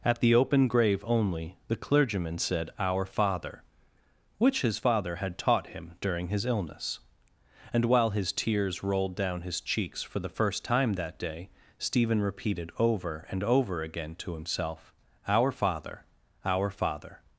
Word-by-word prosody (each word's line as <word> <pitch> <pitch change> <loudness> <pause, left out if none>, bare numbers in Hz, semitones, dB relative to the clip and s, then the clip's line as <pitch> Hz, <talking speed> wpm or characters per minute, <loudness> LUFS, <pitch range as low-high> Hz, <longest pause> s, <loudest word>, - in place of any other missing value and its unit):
At 120 0 +2
the 120 0 +6
open 135 +2 +6
grave 110 -4 +3
only, 95 -7 0
the 115 - 0
clergyman 100 - +1
said 80 -1 -1
'Our 95 0 +1
Father,' 95 -2 -2 0.8
which 265 - +4
his 115 -4 +1
father 100 -8 +1
had 95 -1 -4
taught - - +2
him 85 +1 -12
during 90 -2 -2
his 105 +2 -1
illness; 105 -11 -2 0.7
and 120 0 +3
while 120 -2 +5
his 100 -4 0
tears 100 -5 0
rolled 95 -1 0
down 90 -2 -2
his 90 -1 -3
cheeks - - -2
for - - -5
the - - -7
first - - 0
time 120 -2 +2
that 90 -2 -5
day, 85 +2 -6 0.3
Stephen 115 -3 +2
repeated 100 -3 -3
over 90 -9 0
and 95 +1 -3
over 115 -9 +2
again 80 0 -6
to 90 -1 -7
himself, 80 0 -4 0.3
'Our - - +4
Father! - - -3 0.4
our 95 +2 +1
Father!' 95 -6 -4
100 Hz, 155 wpm, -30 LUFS, 85-115 Hz, 0.8 s, the